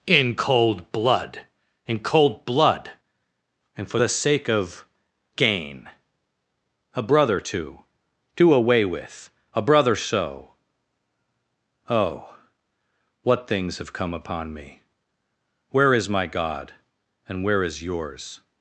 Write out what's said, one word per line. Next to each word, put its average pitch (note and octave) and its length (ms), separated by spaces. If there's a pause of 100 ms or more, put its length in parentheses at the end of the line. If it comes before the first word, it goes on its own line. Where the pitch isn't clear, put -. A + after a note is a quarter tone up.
In C3+ 280
cold A#2 600
blood! G#2+ 520 (400)
in A2+ 140
cold C#3+ 460
blood! B2+ 460 (840)
And G#2+ 160
for A#2+ 80
the A#2+ 120
sake C#3+ 380
of G2+ 380 (520)
gain! D#2+ 520 (1040)
A C3 80
brother A#2 400
to, C#2+ 420 (520)
do F3 180
away A#2+ 320
with, - 460 (240)
a A2 80
brother C3 320
so! D2+ 580 (1400)
Oh, F2+ 480 (840)
what B2 240
things F#2 320
have E2+ 120
come F2 220
upon E2 400
me! D2 300 (880)
Where C3+ 240
is G2+ 120
my G2 200
God, D#2 460 (540)
and F#2 160
where G2+ 200
is D#2 180
yours?" E2 600 (200)